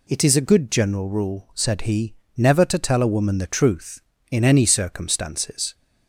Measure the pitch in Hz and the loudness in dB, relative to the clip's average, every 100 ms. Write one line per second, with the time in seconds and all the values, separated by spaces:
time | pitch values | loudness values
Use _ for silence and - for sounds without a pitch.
0 | _ 135 156 143 131 170 127 - 101 101 | _ 0 2 2 4 2 4 0 0 -2
1 | 95 104 98 98 - - - 104 113 107 | -4 -4 -4 -6 -12 -6 -4 -2 -2 -2
2 | 113 - _ - 123 147 180 180 - 123 | -4 -10 _ 0 2 4 2 0 0 0
3 | 120 104 101 98 90 - 139 82 - - | 0 0 0 -2 -4 0 2 0 -10 -20
4 | _ _ _ 120 123 139 113 - 92 - | _ _ _ 0 4 4 4 0 -2 -8
5 | 85 - 82 76 - - - - _ _ | -6 -6 -6 -8 -10 -8 -10 -10 _ _